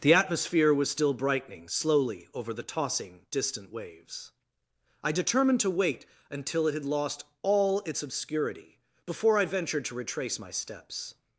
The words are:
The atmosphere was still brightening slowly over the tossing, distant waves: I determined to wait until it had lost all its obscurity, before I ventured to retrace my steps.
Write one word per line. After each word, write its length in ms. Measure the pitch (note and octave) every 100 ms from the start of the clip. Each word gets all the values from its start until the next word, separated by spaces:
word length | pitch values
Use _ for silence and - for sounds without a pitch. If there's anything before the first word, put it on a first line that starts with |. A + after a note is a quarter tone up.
The 140 | C#3
atmosphere 580 | F3 F#3 E3+ - E3+ D3+
was 160 | C#3+ C3+
still 240 | - D3
brightening 560 | B2+ C3+ C3+ - F#2 E2+
slowly 580 | - D#3 D3+ B2+ F#2 -
over 220 | B2+ A#2
the 80 | A2+
tossing, 640 | A2 D#3+ C#3 - G2+ F2+ _
distant 420 | C#3+ - G#2 G2
waves: 600 | A2+ F#2+ E2 E2 - - _ _ _ _ _ _ _
I 80 | D3+
determined 480 | D#3 - B3 C4+ B3+
to 100 | G3+
wait 380 | F3 F3+ C3 - _ _
until 360 | C#3+ C3+ E3 D#3
it 60 |
had 120 | D3
lost 380 | C#3 D3 D3 - - _
all 380 | F#3+ G3+ G3 G3
its 200 | F3+ C#3
obscurity, 760 | C#3+ - - D#3 C3 F#2+ - _ _ _
before 320 | - E3 A3 G#3+
I 80 |
ventured 400 | F3+ F#3 E3 D3+
to 100 | B2+
retrace 460 | B2 A#2 - B2+ -
my 120 | F#2
steps. 640 | - - G2+ _ - - - _